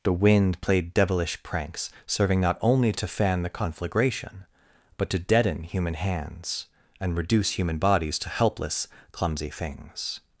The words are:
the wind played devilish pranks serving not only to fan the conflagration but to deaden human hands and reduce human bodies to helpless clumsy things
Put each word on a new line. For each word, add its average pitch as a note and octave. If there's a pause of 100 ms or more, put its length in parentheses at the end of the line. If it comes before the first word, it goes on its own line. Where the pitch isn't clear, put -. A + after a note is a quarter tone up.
the F#2+
wind G2
played F2+
devilish F#2
pranks - (160)
serving F#2+
not F2
only B2
to -
fan F#2
the F2+
conflagration F#2+ (520)
but G2
to F#2
deaden F#2+
human E2+
hands E2 (340)
and F2
reduce G2
human E2+
bodies E2
to -
helpless - (240)
clumsy D#2
things - (180)